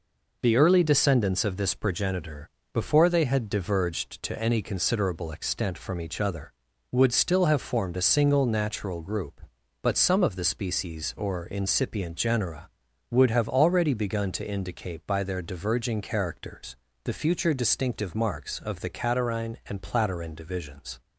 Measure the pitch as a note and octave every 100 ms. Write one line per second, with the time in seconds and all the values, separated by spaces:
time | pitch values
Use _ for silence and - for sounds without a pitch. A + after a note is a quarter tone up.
0 | _ _ _ _ A#2+ A2+ D#3+ F#3 D#3 C#3+
1 | - C3 G2+ F#2 G#2+ F#2 G2 - G#2 E2+
2 | F#2+ F#2 D#2 D2 D2 _ _ A#2+ - D3+
3 | F3 E3+ C#3 C3+ G#2+ G2+ F#2 G2 F2+ D#2+
4 | - - - - A2+ A#2 - F#2+ - G#2+
5 | F#2+ E2 E2 D#2 - - G#2 F2+ - F2
6 | E2 - G#2 E2 D2+ _ _ _ _ B2
7 | C3 - - F#3 E3+ D3 - A#2+ F#2+ F2
8 | - D3 C#3+ C#3+ B2+ A2 G#2+ - G2+ E2+
9 | E2 G#2+ D2 - - _ _ _ A#2+ -
10 | - F#3+ D3+ F2+ F2 - F#2+ - F2 D#2+
11 | D#2 - G#2 F2+ E2 G2+ G2 - C3 G#2+
12 | F2 E2 A#2 A#2 F#2 D#2 - _ _ _
13 | _ A#2+ B2+ A#2 A#2 B2+ E3 F3+ D#3+ A2
14 | G2+ G#2 G2 - G2+ G2+ F2+ - F#2 E2
15 | - G2 F#2+ F#2 E2+ F2+ G2+ A#2+ A#2+ G#2+
16 | - G#2+ F2+ - - - - - _ _
17 | - - D#3 F3 E3+ C3+ A#2 - C3 -
18 | G2 F#2+ A2+ D2+ - - A2 F#2+ F#2 -
19 | A#2+ B2 A#2+ A2+ A2+ A2+ - G2+ - A#2+
20 | G#2+ F2 E2 D#2+ D#2+ F2+ D2+ C2+ - -
21 | _